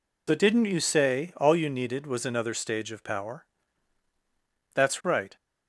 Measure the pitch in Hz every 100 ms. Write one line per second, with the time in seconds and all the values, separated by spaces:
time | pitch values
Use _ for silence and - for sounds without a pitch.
0 | _ _ - 151 202 233 214 170 - 156
1 | 139 127 170 - 143 170 151 127 123 131
2 | 147 123 131 120 117 110 - 110 107 110
3 | - 104 104 139 _ _ _ _ _ _
4 | _ _ _ _ _ _ _ - 135 -
5 | 185 131 98 - _ _